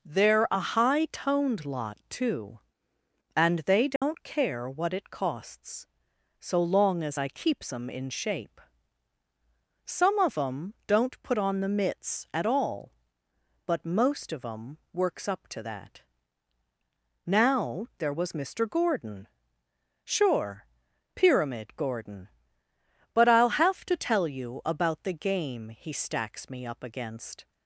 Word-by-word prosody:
They're 210 Hz, +6 st, +5 dB
a 195 Hz, -, +2 dB
high 260 Hz, +10 st, +3 dB
toned 275 Hz, -, 0 dB
lot, 120 Hz, -7 st, -5 dB
too, 115 Hz, -, -3 dB, 0.8 s
and 170 Hz, +1 st, +5 dB
they 195 Hz, -, +4 dB
don't 280 Hz, +3 st, -2 dB
care 130 Hz, -, -1 dB
what 170 Hz, +6 st, -3 dB
it 190 Hz, -, -6 dB
costs, -, -, -6 dB, 0.5 s
so 175 Hz, -1 st, +1 dB
long 185 Hz, -1 st, +3 dB
as 145 Hz, -1 st, -3 dB
I 140 Hz, 0 st, -1 dB
keeps 300 Hz, -, -2 dB
'em 125 Hz, 0 st, -6 dB
in 130 Hz, +1 st, -7 dB
shape. -, -, -4 dB, 1.3 s
Some 395 Hz, +3 st, +3 dB
of 350 Hz, -, +3 dB
'em 145 Hz, +8 st, -3 dB
don't 225 Hz, +5 st, +2 dB
put 250 Hz, -, 0 dB
on 195 Hz, -1 st, 0 dB
the 195 Hz, -, -1 dB
mitts 200 Hz, -2 st, -2 dB
at -, -, -1 dB
all, -, -, 0 dB, 0.7 s
but 170 Hz, -, -1 dB
most 230 Hz, -, +1 dB
of 135 Hz, -6 st, -7 dB
'em 115 Hz, +6 st, -9 dB, 0.2 s
works 180 Hz, +2 st, -2 dB
up 190 Hz, -3 st, -4 dB
to 110 Hz, -, -9 dB
that. 110 Hz, -3 st, -11 dB, 1.2 s
Now 225 Hz, +1 st, +3 dB
there 150 Hz, -4 st, -2 dB
was 175 Hz, +1 st, -3 dB
Mister 155 Hz, -, -2 dB
Gordon. 235 Hz, -, -1 dB, 0.8 s
Sure, 410 Hz, -2 st, +2 dB, 0.5 s
Pyramid 140 Hz, -, +3 dB
Gordon. 110 Hz, -, -5 dB, 0.9 s
But 235 Hz, +1 st, +7 dB
I'll 235 Hz, +1 st, +7 dB
have 370 Hz, +3 st, +3 dB
to 360 Hz, -, +2 dB
tell 205 Hz, -, +1 dB
you 130 Hz, -2 st, -8 dB
about 165 Hz, 0 st, 0 dB
the 190 Hz, -2 st, -2 dB
game 150 Hz, -, -3 dB
he 130 Hz, +7 st, -10 dB
stacks 115 Hz, -2 st, -4 dB
me 125 Hz, -1 st, -8 dB
up 120 Hz, -, -9 dB
against. 115 Hz, -2 st, -9 dB
175 Hz, 130 wpm, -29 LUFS, -, 1.3 s, But